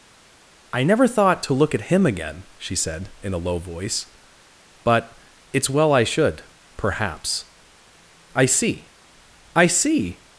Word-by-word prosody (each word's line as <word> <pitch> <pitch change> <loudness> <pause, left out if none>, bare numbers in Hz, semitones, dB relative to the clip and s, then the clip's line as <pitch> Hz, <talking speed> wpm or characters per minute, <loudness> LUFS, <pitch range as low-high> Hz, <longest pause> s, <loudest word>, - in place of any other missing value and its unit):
"I 120 - 0
never 215 - +5
thought 200 -7 +2
to 140 - -1
look 150 +3 +2
at - - -3
him 185 0 +5
again," 100 - -5
she - - -8
said, 95 +2 -3
in 100 -2 -7
a 85 0 -6
low 90 -1 -3
voice; 85 0 -5 0.8
"but 115 0 +1 0.4
it's 135 0 +1
well 150 +2 +3
I 125 -4 +5
should, - - 0 0.4
perhaps. - - -3 0.8
I - - +5
see. - - +1 0.6
I 170 +1 +7
see!" 275 - +1
135 Hz, 140 wpm, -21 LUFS, 110-180 Hz, 0.8 s, I